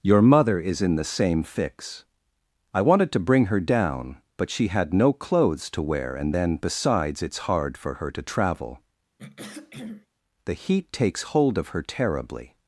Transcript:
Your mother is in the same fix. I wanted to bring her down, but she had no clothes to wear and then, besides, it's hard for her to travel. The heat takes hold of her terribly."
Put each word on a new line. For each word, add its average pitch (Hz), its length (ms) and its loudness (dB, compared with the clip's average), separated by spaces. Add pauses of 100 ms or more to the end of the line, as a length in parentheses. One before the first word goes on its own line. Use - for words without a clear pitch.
Your 104 200 6
mother 117 360 6
is 85 220 -4
in 90 140 2
the 78 80 -2
same 82 400 0
fix. - 600 -8 (680)
I 98 80 2
wanted 175 300 4
to - 80 0
bring 123 260 4
her 98 140 0
down, 76 580 -2 (180)
but - 140 -4
she 110 200 -2
had 87 260 0
no 127 180 4
clothes 120 580 0
to 90 100 -6
wear 69 340 -4
and 73 180 -2
then, 87 240 0
besides, 82 680 -2
it's - 280 -8
hard 73 280 -2
for 69 180 -8
her 73 180 -8
to 73 100 -8
travel. 78 560 -4 (1700)
The - 80 -4
heat - 380 -2
takes - 420 -2
hold 139 220 2
of 82 120 -2
her 82 160 -6
terribly." 65 720 -6 (120)